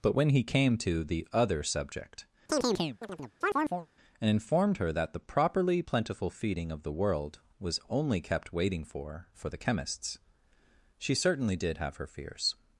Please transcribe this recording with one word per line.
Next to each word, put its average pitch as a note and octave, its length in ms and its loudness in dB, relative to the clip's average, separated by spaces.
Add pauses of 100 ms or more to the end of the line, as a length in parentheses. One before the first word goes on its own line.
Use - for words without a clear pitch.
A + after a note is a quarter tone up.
But G2+ 140 2
when C#3+ 160 6
he C3+ 120 6
came C3 360 4
to E2 240 0
the D#2+ 280 -2
other G2 320 2
subject, - 640 -6 (1900)
and A2 100 2
informed E3+ 480 2
her E2 160 0
that D#2+ 200 0
the D#2+ 60 -6
properly F3 640 0
plentiful G#2 500 -2
feeding F2 400 -4
of D#2 120 -6
the D2 100 -4
world D#2 480 -2 (180)
was F2 300 -4
only B2+ 320 0
kept - 320 -4
waiting F2 320 0
for D2+ 480 -10
for - 160 -8
the - 80 -6
chemists, - 640 -4 (800)
she - 160 -2
certainly C3 420 0
did E2 220 -2
have C#2+ 180 -6
her D2 100 -8
fears. - 480 -6 (240)